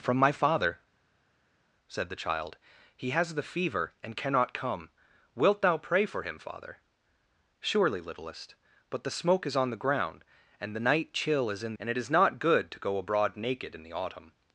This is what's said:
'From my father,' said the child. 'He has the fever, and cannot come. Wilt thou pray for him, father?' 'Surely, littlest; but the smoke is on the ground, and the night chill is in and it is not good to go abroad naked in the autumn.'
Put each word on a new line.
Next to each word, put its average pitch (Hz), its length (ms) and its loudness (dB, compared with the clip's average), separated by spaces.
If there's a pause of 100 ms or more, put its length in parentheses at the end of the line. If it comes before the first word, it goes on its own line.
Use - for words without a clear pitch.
'From 127 160 2
my 135 140 6
father,' 139 480 2 (1080)
said 92 240 -6
the 92 120 -10
child. 80 360 -2 (360)
'He 127 160 -6
has 165 220 0
the 147 160 -6
fever, 107 540 -4
and 110 140 -10
cannot 135 360 0
come. 95 380 -6 (440)
Wilt 196 280 2
thou 170 160 4
pray 190 260 0
for 98 160 -4
him, 82 160 -8
father?' - 440 -12 (800)
'Surely, 160 380 2
littlest; 82 560 -10 (360)
but 123 120 -4
the 139 60 -4
smoke 180 380 2
is 135 100 -2
on 131 140 2
the 107 120 -6
ground, 98 400 0 (380)
and 107 160 -6
the 117 100 0
night 151 280 2
chill 139 340 0
is 101 140 -4
in 110 160 -4
and 110 100 -4
it 120 80 0
is 123 140 -4
not 160 280 4
good 139 320 4
to - 80 -14
go 98 200 0
abroad 104 360 2
naked 120 400 -6
in 80 80 -14
the 82 100 -16
autumn.' 82 420 -8 (200)